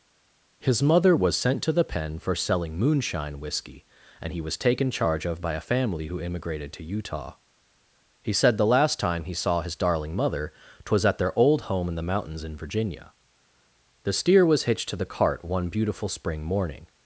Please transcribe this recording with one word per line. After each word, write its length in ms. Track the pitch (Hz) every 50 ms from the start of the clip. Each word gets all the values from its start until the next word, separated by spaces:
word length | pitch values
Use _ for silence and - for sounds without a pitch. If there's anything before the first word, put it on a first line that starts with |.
| _ _ _ _ _ _ _ _ _ _ _ _
His 220 | - 135 120 - 135
mother 320 | 147 160 175 170 190 175
was 200 | 127 90 87 -
sent 280 | - - 127 135 123 -
to 80 | -
the 120 | 147 170 165
pen 360 | - - 90 78 78 78 87
for 160 | - - 87
selling 420 | - - - 98 87 85 80 80
moonshine 640 | 85 110 147 156 143 123 - - 80 76 73 73 71
whiskey 440 | 73 76 - - - - 65 65 _ _ _ - - - - - -
and 80 | 82
he 100 | 78 85
was 160 | 76 80 -
taken 340 | - - 123 127 - 135 131
charge 340 | - - - 82 80 - -
of 160 | 87 82 82
by 120 | 87 82 78
a 140 | 78 -
family 380 | - 123 127 131 113 90 78 78
who 160 | 78 90 80
immigrated 500 | 82 87 87 85 82 87 80 76 73 73
to 120 | - - 82
Utah. 540 | 78 98 107 107 - - 76 64 67 - _ _ _ _ _ _ _ _ _ _ _ _ _ _ _ _ _
He 100 | _ 110
said 260 | 104 - - 127 113
the 180 | 101 107 107 120
last 240 | 131 151 151 - -
time 240 | - 90 85 85 78
he 100 | 90 87
saw 280 | - - 95 87 85
his 140 | 82 90 -
darling 400 | - 98 87 85 80 78 78 80
mother 380 | 101 139 139 85 71 76 - _ - - - - _ -
'twas 180 | - 110 101 92
at 140 | 101 -
their 200 | - 90 90 -
old 240 | 110 120 143 156 113
home 260 | - - 98 92 87
in 80 | 87 82
the 80 | 82 82
mountains 400 | 87 95 104 - 67 80 80 80
in 120 | 80 78
Virginia. 580 | 76 80 73 104 110 113 101 76 - - - _ _ _ _ _ _ _ _ _ _ _ _ _ _ _ _ _ _ _
The 100 | 98 98
steer 320 | - - 165 190 196 180
was 200 | 165 156 139 -
hitched 220 | 123 113 - - -
to 60 | -
the 100 | 90 95
cart 380 | - - - 110 82 69 - -
one 260 | 82 90 92 90 87
beautiful 380 | 85 107 110 104 101 - 107
spring 360 | 98 - - - 87 80 78 78
morning. 480 | 80 92 101 95 80 73 - 82 _ _ _ _